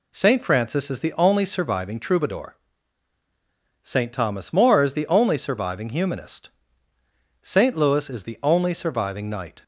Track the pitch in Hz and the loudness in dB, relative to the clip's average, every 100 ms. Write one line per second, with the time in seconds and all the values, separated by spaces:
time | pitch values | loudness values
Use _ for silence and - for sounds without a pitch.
0 | _ - 202 254 - 127 117 143 - 131 | _ 2 2 2 2 2 2 -4 -4 -4
1 | 160 - 180 202 190 - 147 95 92 113 | -4 4 4 4 0 -2 -2 -2 -4 -8
2 | - 180 143 90 71 _ _ _ _ _ | 0 0 0 -4 -10 _ _ _ _ _
3 | _ _ _ _ _ _ _ _ - 135 | _ _ _ _ _ _ _ _ -4 -2
4 | 120 120 113 101 - 170 247 185 143 139 | -2 -2 -2 -2 -2 2 6 6 4 0
5 | 151 180 240 151 - 113 92 92 110 135 | 2 2 2 0 -2 -4 -4 -6 -6 -4
6 | 185 104 78 - - _ _ _ _ _ | -4 -4 -10 -18 -20 _ _ _ _ _
7 | _ _ _ _ - 185 254 160 147 143 | _ _ _ _ 0 2 2 4 2 2
8 | 139 120 117 113 143 175 180 170 165 123 | -2 -8 -10 -4 2 2 2 -2 -2 -2
9 | 98 98 104 104 85 - | -2 -4 -4 -6 -8 -14